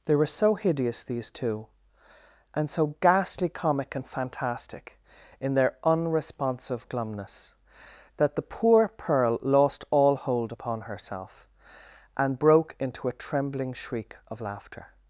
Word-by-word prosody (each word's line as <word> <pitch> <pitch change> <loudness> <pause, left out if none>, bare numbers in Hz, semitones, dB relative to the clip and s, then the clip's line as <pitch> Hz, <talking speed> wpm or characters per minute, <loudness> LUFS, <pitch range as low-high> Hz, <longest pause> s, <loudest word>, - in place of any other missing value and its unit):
They 155 -2 +3
were 150 +1 +4
so 210 +9 +5
hideous, 140 - +1
these 120 -3 -3
two, 110 -3 -4 0.9
and 150 0 -2
so 150 0 0
ghastly 180 0 +5
comic 145 -5 -2
and 130 -1 -6
fantastic 125 -2 -5 0.4
in 135 0 -2
their 130 -1 +2
unresponsive 150 -6 0
glumness, 110 -5 -6 0.6
that 145 0 +2
the - - -1
poor 225 -1 +4
pearl 130 - +1
lost 140 +1 +4
all 140 -1 +5
hold 120 -4 -3
upon 115 -1 -6
herself 100 -3 -9 0.7
and 135 -1 0
broke 155 +3 +5
into 130 -1 -4
a - - -2
trembling 135 0 -4
shriek 115 -3 -7
of 110 - -11
laughter. 100 -2 -11
135 Hz, 130 wpm, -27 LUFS, 120-150 Hz, 0.9 s, so